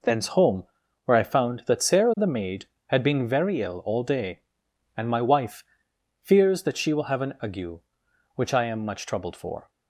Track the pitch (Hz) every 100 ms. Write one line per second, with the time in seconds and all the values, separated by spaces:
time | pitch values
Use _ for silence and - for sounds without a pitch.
0 | - 113 107 - 165 95 - _ _ _
1 | - 117 - 139 120 120 - 120 - 180
2 | 233 208 202 123 92 98 - _ _ 135
3 | 123 143 117 135 185 185 92 90 101 113
4 | 123 135 95 85 _ _ _ _ _ -
5 | 117 120 120 143 117 - _ _ _ _
6 | _ _ - 196 196 185 - - - 151
7 | 143 131 135 - 110 95 87 85 _ _
8 | _ _ _ - 123 131 117 110 107 98
9 | - 101 87 - 87 78 - _